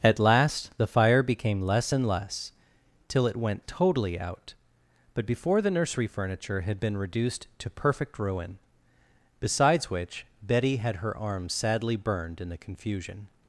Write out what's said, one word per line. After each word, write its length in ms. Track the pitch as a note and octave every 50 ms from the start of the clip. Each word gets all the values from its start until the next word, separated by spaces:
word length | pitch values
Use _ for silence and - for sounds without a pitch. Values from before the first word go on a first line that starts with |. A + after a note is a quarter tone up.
| -
At 160 | A2+ G#2+ -
last 520 | G#2+ G#2+ A2+ B2 C#3+ D3+ - - - - -
the 100 | - A2+
fire 360 | - - A#2 A2 A2+ A#2+ C3 C3
became 380 | C3 A#2 - - A2 G2+ G2
less 320 | F#2+ F#2 G2 A#2 A#2 -
and 140 | C#3+ C3+ B2+
less, 460 | A2 F#2+ F2 G2+ - - - - - _ _ _ _ _ _ _ _ _ _ _
till 180 | _ - C3+ B2
it 100 | A#2 G2
went 300 | A#2+ A2+ G#2+ G2+ F2 _
totally 540 | - - - F#3 F#3 F3 C3+ G#2 F#2 E2+ E2+
out, 340 | F2+ F2 - - _ - - _ _ _ _ _ _ _ _ _ _ _ _
but 120 | - G#2+
before 360 | G#2+ A#2+ - - E3 F#3+ G#3+
the 100 | G3+ G3+
nursery 360 | F#3 E3+ E3 - - C3 A#2
furniture 540 | G#2 - - G2 F#2+ F#2 - - - G2+ F#2+
had 180 | F2 G2+ G#2 F#2+
been 180 | - G#2+ G#2
reduced 500 | G2 G2 F#2 - A2+ A#2+ B2 - - - - _ _
to 100 | - G2
perfect 500 | _ - - D3 C3+ - C#3+ - - -
ruin, 400 | G#2+ G2 F#2+ F2+ E2+ F2+ G2 - _ _ _ _ _ _ _ _ _ _ _ _ _ _ _ _
besides 500 | - A2 - - C#3+ D3 E3 E3+ - -
which, 360 | F#2+ F2 F2 - - - - _ _ _
Betty 360 | G#2+ G2 A#2+ A#2+ B2+ C3+ C3+
had 200 | B2 G#2+ A#2+ G#2
her 180 | E2+ G#2+ A2 -
arm 320 | - G#2+ G#2 G2 F#2 F2+ F2+
sadly 460 | - - - A2 A2 A2+ A#2 A2+ A#2
burned 440 | G#2+ G2 A2+ G2+ F2 E2 E2 E2 -
in 100 | F2+ F2
the 80 | E2+
confusion. 720 | D#2+ - - F#2 - - A2 G2+ F#2+ F2 - - G2+ G#2 - _ _ _